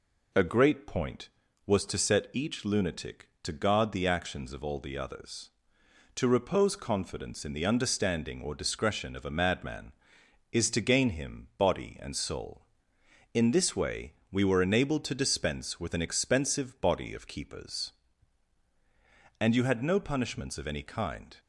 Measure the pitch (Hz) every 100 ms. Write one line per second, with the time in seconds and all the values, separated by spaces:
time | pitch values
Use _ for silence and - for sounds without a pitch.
0 | _ _ _ 98 87 113 143 143 - 98
1 | 71 - - _ _ _ - 98 - 98
2 | - 104 - 117 156 - 101 147 190 -
3 | - - - _ - 76 101 104 110 95
4 | 90 87 - 76 64 69 73 71 71 67
5 | 64 - - - - _ _ _ _ _
6 | _ - 123 123 - 196 202 - - 101
7 | 90 71 62 - 76 71 87 120 120 -
8 | 101 82 71 64 69 73 - - 110 -
9 | 65 64 71 78 92 87 65 53 57 _
10 | _ _ _ _ _ 117 113 120 101 127
11 | 127 76 65 58 60 _ 98 80 55 -
12 | 69 65 - 73 50 - _ _ _ _
13 | _ _ _ 233 165 151 180 98 71 57
14 | 60 _ _ 95 98 92 92 110 139 151
15 | - 127 131 - 82 69 - - 85 87
16 | 82 - - 127 135 - 123 - 92 71
17 | 60 53 - - 67 - - - - _
18 | _ _ _ _ _ _ _ _ _ _
19 | _ _ - _ 110 120 123 120 143 196
20 | 165 139 120 - 69 - 71 73 - -
21 | 95 57 - -